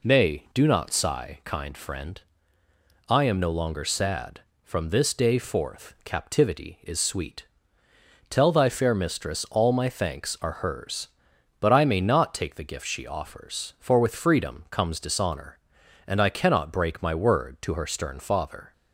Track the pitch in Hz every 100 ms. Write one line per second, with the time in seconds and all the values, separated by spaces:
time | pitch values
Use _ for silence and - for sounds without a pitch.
0 | 113 131 90 73 _ - 151 101 - -
1 | 85 65 60 - - 78 71 - - 67
2 | 73 92 _ _ _ _ _ _ _ _
3 | - 123 139 95 87 82 82 73 71 -
4 | 98 82 - - _ _ _ 85 80 104
5 | 147 - 120 123 - 101 71 - - _
6 | - 80 - - 127 76 - - - 82
7 | - 98 80 - - _ _ _ _ _
8 | _ _ _ - 156 156 131 - 127 107
9 | 85 - - 80 - 110 117 127 127 -
10 | 90 67 - - 80 - 90 62 - -
11 | - _ _ _ _ _ 107 131 151 95
12 | 95 147 156 - 78 - 78 69 - -
13 | - - - - - - - _ - 123
14 | 117 - 170 151 76 62 - - 87 80
15 | - - 92 73 - - _ _ _ -
16 | - 98 101 - 185 117 76 92 82 -
17 | 85 82 117 87 60 67 - 85 76 -
18 | 76 82 - 98 78 - - _ _